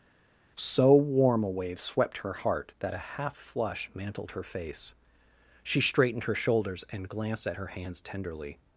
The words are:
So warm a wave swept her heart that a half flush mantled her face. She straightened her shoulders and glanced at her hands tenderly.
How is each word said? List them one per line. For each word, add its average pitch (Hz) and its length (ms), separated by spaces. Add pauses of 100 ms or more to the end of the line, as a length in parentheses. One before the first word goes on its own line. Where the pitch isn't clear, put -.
(560)
So 135 380
warm 131 480
a 101 60
wave 92 320
swept - 380
her 98 140
heart 82 460
that 92 140
a 92 180
half 143 240
flush - 580
mantled 98 380
her 95 120
face. - 520 (680)
She - 180
straightened 120 440
her 107 100
shoulders 101 560
and 92 180
glanced 107 360
at 92 120
her 98 140
hands 92 320
tenderly. 78 580 (180)